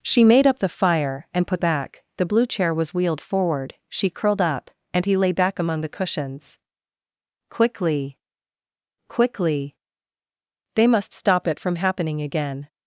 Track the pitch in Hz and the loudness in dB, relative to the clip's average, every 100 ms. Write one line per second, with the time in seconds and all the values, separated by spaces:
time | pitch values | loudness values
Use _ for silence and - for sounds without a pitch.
0 | - - 226 247 277 262 214 - 185 165 | 2 6 8 8 4 2 -4 0 0 2
1 | 139 135 - 180 180 180 170 151 135 - | -2 -6 -6 -4 -2 -2 0 -2 -6 -14
2 | _ - 175 214 247 - 175 160 160 180 | _ -6 0 0 0 0 -2 0 -2 -2
3 | 180 156 - 196 180 143 131 - _ - | -2 -2 -4 -2 0 -2 -6 -12 _ -4
4 | 190 - 208 202 170 135 - _ _ 180 | -4 0 -2 0 0 -2 -8 _ _ -4
5 | 196 190 190 180 185 - 165 160 156 - | 0 2 2 2 -2 -2 -4 -4 -6 -6
6 | 185 - 139 139 - - _ _ _ _ | -6 -4 -6 -10 -14 -20 _ _ _ _
7 | _ _ _ _ _ - 233 - 175 147 | _ _ _ _ _ 0 0 0 -2 -2
8 | 139 - _ _ _ _ _ _ _ _ | -4 -12 _ _ _ _ _ _ _ _
9 | _ - 240 - 170 147 139 _ _ _ | _ -2 -2 0 -2 -2 -6 _ _ _
10 | _ _ _ _ _ _ _ - 233 226 | _ _ _ _ _ _ _ 2 4 2
11 | - - - 180 170 151 185 175 185 190 | 0 -2 0 2 0 -4 -4 -2 -2 -2
12 | 160 151 147 156 147 139 143 _ | -4 -4 -4 -4 -4 -8 -12 _